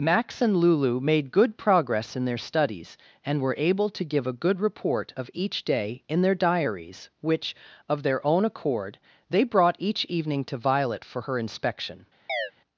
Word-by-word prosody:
Max 175 - +1
and 215 -6 +4
Lulu 150 -8 +4
made 150 -1 +1
good 215 +2 +4
progress 135 - +2
in 130 -1 -2
their 125 -1 -1
studies, 115 - -2 0.3
and 145 +1 -1
were 130 -1 0
able 190 +7 +2
to 185 - -5
give 145 -5 -1
a 130 - -2
good 180 +10 0
report 215 +1 -2
of 130 -1 -7
each 190 +3 -3
day 110 +5 -2
in 165 +4 +2
their 190 +1 +5
diaries, 145 - -1
which, 160 +1 -1 0.3
of 150 0 -1
their 135 -2 0
own 165 +6 +4
accord, 225 - -2 0.3
they - - +4
brought 185 -8 +4
each 205 +4 -1
evening 155 -5 -2
to 135 - -6
Violet 135 0 0
for 125 - -7
her 130 +2 -4
inspection. 115 -3 -5
150 Hz, 175 wpm, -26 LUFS, 130-180 Hz, 0.3 s, their